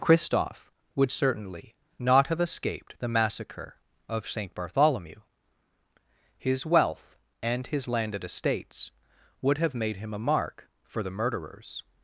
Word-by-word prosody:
Christophe 165 -4 +3 0.2
would 135 -2 +4
certainly 105 -12 -1 0.2
not 130 +2 +6
have 165 +1 -1
escaped 175 -1 -1
the 120 - -2
massacre 110 -2 -1 0.3
of 110 -2 -3
Saint 105 -5 -4
Bartholomew; 95 - +2 1.2
his 130 +3 0
wealth 155 - +3 0.2
and 120 +2 -1
his 145 -4 -1
landed 110 -5 -2
estates - - 0 0.5
would 140 +2 +3
have 160 -4 +1
made 110 -4 -2
him 110 +1 -7
a - - -4
mark 110 - -1 0.2
for 110 - -4
the 95 - -4
murderers. 110 -4 -4
120 Hz, 130 wpm, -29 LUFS, 105-135 Hz, 1.2 s, not